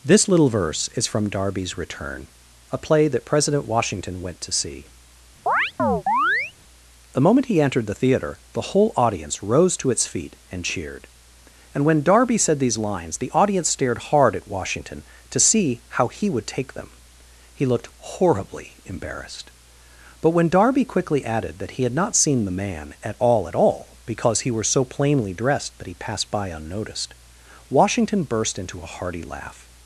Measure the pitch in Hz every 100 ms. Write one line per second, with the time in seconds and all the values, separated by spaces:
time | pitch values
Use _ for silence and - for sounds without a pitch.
0 | 131 208 - 175 143 110 80 - - -
1 | - 113 104 101 98 98 90 - 78 -
2 | 71 67 67 - - - _ 131 - 156
3 | 151 123 - 151 147 143 113 113 110 98
4 | 90 90 90 82 - - 82 69 - -
5 | - - - - 359 349 - - - -
6 | 762 932 1077 906 1077 - - - - -
7 | - - 156 254 - 175 139 127 107 98
8 | 131 117 73 73 - - - 190 214 -
9 | 120 92 76 - 98 127 185 - 135 113
10 | - 98 71 - - 92 82 95 73 67
11 | - - - - - - - 143 147 156
12 | 143 208 254 226 - 147 127 110 107 95
13 | 82 - 123 156 208 190 156 - 131 120
14 | - 147 123 95 107 98 87 80 - -
15 | - - - 127 - 220 165 117 - -
16 | 120 - 208 120 - - 131 - - -
17 | - - - - - - 131 120 - -
18 | - - 180 127 95 73 - - - 82
19 | 76 69 69 - - - - - - -
20 | - - 160 170 170 185 226 277 - 190
21 | - 147 117 113 98 92 95 - 123 131
22 | 208 - 160 131 101 90 98 80 76 -
23 | 113 - 123 117 87 123 202 - - -
24 | - 113 120 110 135 113 101 143 131 -
25 | 143 147 101 90 120 139 - - - 87
26 | - 107 - 107 98 80 78 98 104 -
27 | - - - - - - - 131 202 -
28 | 220 208 139 113 110 - 90 85 80 -
29 | 90 87 78 69 67 - - -